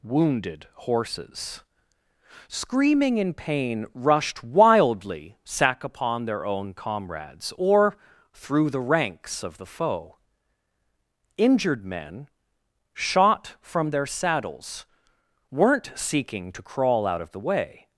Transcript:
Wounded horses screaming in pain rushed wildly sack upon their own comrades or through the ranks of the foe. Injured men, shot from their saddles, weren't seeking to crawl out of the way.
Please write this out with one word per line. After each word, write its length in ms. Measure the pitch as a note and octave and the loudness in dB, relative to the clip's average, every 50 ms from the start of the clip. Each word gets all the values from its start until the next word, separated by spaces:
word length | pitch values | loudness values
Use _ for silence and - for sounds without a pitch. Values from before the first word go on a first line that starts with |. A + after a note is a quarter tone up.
| - | -8
Wounded 640 | G#2 B2 D3+ E3 D#3 C3+ A2+ F#2+ F2+ D#2 D2 - - _ | 0 0 2 2 2 0 -2 -4 -6 -10 -12 -18 -20 _
horses 880 | - - - A#2+ A#2 A2+ - - - D2 - - - - - - - _ _ _ _ _ _ _ _ _ _ _ _ _ _ - - - | -12 -2 0 0 0 0 -4 -8 -12 -12 -14 -14 -12 -12 -12 -12 -16 _ _ _ _ _ _ _ _ _ _ _ _ _ _ -20 -20 -20
screaming 680 | _ - - - - - C4 C#4 D4 D4+ C#4+ C#4+ C4 A#3+ | _ -10 -10 -8 -2 0 2 2 4 4 4 2 2 2
in 160 | G#3+ G3 F#3 D#3+ | 0 0 -2 -4
pain 520 | - - - D3+ C#3+ C3 A#2+ A#2 A2 A2 - _ | -6 -4 -2 -2 -2 0 -2 -2 -4 -6 -8 _
rushed 500 | B2+ A#2+ D3 D3+ D3+ D3 - - - - | 0 4 4 4 4 2 -4 -8 -10 -14
wildly 960 | A#2 B2+ F#3+ A3 A3+ A3+ G#3+ E3 B2 A2+ F#2+ F2 G2 F2 D2+ D2+ E2+ G#2 _ _ | 0 6 8 8 8 8 8 6 4 2 -2 -6 -10 -10 -10 -10 -16 -20 _ _
sack 400 | - - - C#3+ C3 B2+ _ - | -12 0 2 2 2 2 _ -10
upon 420 | C3+ - - C3 A#2 A#2 A#2 A#2+ | -12 -6 -4 -2 -2 -2 -2 -2
their 200 | A2+ G#2+ F#2+ D#2 | -4 -6 -4 -4
own 280 | G#2 G2+ G2 G2 G2 F#2 | -4 -4 -4 -4 -8 -10
comrades 800 | - - A2+ G#2+ G#2 G2 F2 E2 D2+ D2+ C#2+ C2 - - - - | -10 -6 -6 -6 -6 -6 -6 -8 -10 -10 -12 -16 -12 -12 -12 -6
or 380 | - F#3 F#3+ G3+ G#3 G#3 G#3 - _ _ _ _ _ _ _ _ | -2 2 4 6 6 6 4 2 _ _ _ _ _ _ _ _
through 360 | - - - C#3 D3+ D#3 D3 | -20 -6 0 2 2 2 2
the 100 | C3+ C3+ | 0 -4
ranks 640 | B2 B2 D#3 E3 C#3 G2+ E2 _ - - - - - | 0 2 2 2 2 -2 -6 _ -14 -12 -12 -10 -10
of 140 | F2+ D#2 | -10 -10
the 80 | - F#2+ | -12 -16
foe. 520 | - - - E3 D3+ G#2 E2+ E2 - - _ _ _ _ _ _ _ _ _ _ _ _ _ _ _ _ _ _ _ _ _ _ _ _ | -16 -8 -6 -4 -4 -4 -6 -8 -14 -20 _ _ _ _ _ _ _ _ _ _ _ _ _ _ _ _ _ _ _ _ _ _ _ _
Injured 480 | - G#3+ B3+ C4+ G#3+ F3+ F#3 C#3+ A2+ G2 | 2 4 4 4 4 2 -2 -2 -2 -4
men, 420 | F#2+ F#2 E2+ D2+ D2+ E2+ A#2 D3 _ _ _ _ _ _ _ _ _ _ _ _ _ _ | -8 -8 -8 -8 -10 -14 -14 -16 _ _ _ _ _ _ _ _ _ _ _ _ _ _
shot 640 | - - - - F#3 F#3+ G#3 G#3+ - - - - _ | -8 -6 0 2 4 4 4 2 0 -6 -20 -20 _
from 300 | _ - - F3 D#3 D#3 | _ -6 -4 -2 -2 0
their 160 | D3 C#3+ C#3+ | -2 -2 -4
saddles, 800 | C3+ - - - F3 E3 D3 G#2 F2 C#2+ B1+ - - - - - _ _ _ _ _ _ _ _ _ _ _ _ _ | -4 -6 -4 -2 -2 -2 -2 -4 -6 -12 -12 -16 -16 -16 -16 -16 _ _ _ _ _ _ _ _ _ _ _ _ _
weren't 400 | C3 C#3 F#3 B3 C#4+ B3 - - - | 0 2 4 4 4 0 -2 -10 -12
seeking 560 | - - - - D3 B2 - - G2 F2+ F#2 | -10 -6 -2 -2 -2 -2 -2 -8 -10 -10 -10
to 100 | - - | -12 -14
crawl 460 | - - - C3+ C3 B2+ B2 A2+ G#2 | -18 -10 -4 0 2 2 2 2 0
out 140 | G2 F2 E2+ | 0 -2 -2
of 120 | E2 - | -6 -10
the 80 | - - | -12 -10
way. 460 | G#2 - G3+ D#3 F2 D2+ - - _ _ _ | -6 -4 -2 -2 -4 -6 -10 -20 _ _ _